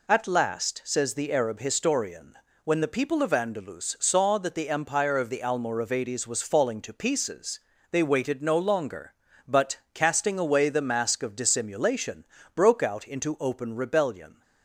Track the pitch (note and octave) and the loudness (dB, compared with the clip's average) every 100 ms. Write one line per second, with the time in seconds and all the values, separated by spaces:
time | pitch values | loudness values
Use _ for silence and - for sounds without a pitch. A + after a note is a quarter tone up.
0 | - G#3 G3+ F3+ B2 F2 - - - D3+ | 2 0 4 2 2 -2 -6 -8 -2 0
1 | C#3 C#3+ C#3+ C#3 A2+ G#2 C3+ - E3+ C#3+ | 0 -2 0 0 0 -2 -4 0 2 0
2 | G2+ E2+ D#2 - _ _ - D#3 D#3 A3 | -2 -10 -20 -20 _ _ -2 0 0 -2
3 | C#4 D#4+ B3+ C#3 A#2 G#2+ F#2+ F2 - - | -2 0 2 0 0 -8 -12 -10 -10 -4
4 | - F#3 G3 G#3 F3+ E3 D3 D3 C#3+ C#3+ | 2 4 4 0 -2 -4 -2 -2 0 0
5 | C#3+ C#3 A#2 B2 B2 B2 A#2 A2+ A2+ B2+ | 2 2 0 -4 -2 -2 -2 -2 -2 -2
6 | B2 B2 A#2 A2+ - D#3 B2+ G#2+ - - | -2 -6 -6 -8 2 4 4 -2 -12 -6
7 | A#3+ C#4 - D#2 - - _ _ _ F3 | -2 -2 -4 -8 -12 -12 _ _ _ 0
8 | D3+ C#3 C3 C3 D3+ D#3+ F#3+ G3 C#3+ E2 | 4 2 2 -4 0 0 2 0 -2 -10
9 | D2 _ _ - - C3+ C#3 - _ - | -14 _ _ -20 2 2 2 -6 _ 0
10 | D#3+ E3 G#3 F#3+ D#3+ C#3+ D3 D3 C3+ A#2+ | 2 2 -2 -2 2 4 4 2 0 0
11 | A#2 - B2 G#2 A#2 B2+ G#2+ G2 F#3 C4 | 0 -2 -6 -2 0 0 -2 -2 0 0
12 | - D#2+ - - - - G#3 - A#2 G#2 | -6 -10 -18 -20 -10 4 6 6 0 -4
13 | - C3+ D3+ D#3 C3+ A#2+ A#2 A2+ B2+ D#3+ | -8 -6 -6 -2 -4 -2 -6 -6 0 2
14 | C#3 F#2+ D#2 - _ _ | 2 -4 -18 -20 _ _